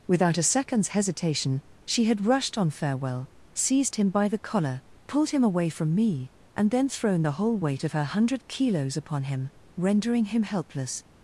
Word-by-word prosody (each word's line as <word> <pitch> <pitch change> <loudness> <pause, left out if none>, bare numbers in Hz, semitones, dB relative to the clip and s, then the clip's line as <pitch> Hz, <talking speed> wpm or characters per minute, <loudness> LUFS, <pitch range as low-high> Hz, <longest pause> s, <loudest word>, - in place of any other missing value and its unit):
Without 175 -2 +3
a 170 - +1
second's 245 - +3
hesitation 155 -8 -1 0.2
she 235 - +2
had 220 -3 +1
rushed 260 0 +2
on 190 -7 +2
Farewell, 135 -4 -4 0.3
seized 265 -2 +2
him 205 -3 +2
by 205 +2 +3
the 220 +1 -1
collar, 145 - -3 0.3
pulled 295 +2 +1
him 285 -4 +3
away 180 -7 +2
from 160 +1 -1
me, 175 - 0 0.2
and 210 +1 +2
then 255 +2 +3
thrown 205 -9 0
the 150 -2 0
whole 220 +7 0
weight 150 -5 -2
of 160 - -2
her 150 -1 0
hundred 230 - 0
kilos 170 - -1
upon 150 -2 -4
him, 135 0 -5 0.3
rendering 210 +5 +2
him 225 +2 0
helpless. 150 - -5
190 Hz, 180 wpm, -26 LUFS, 150-225 Hz, 0.3 s, Without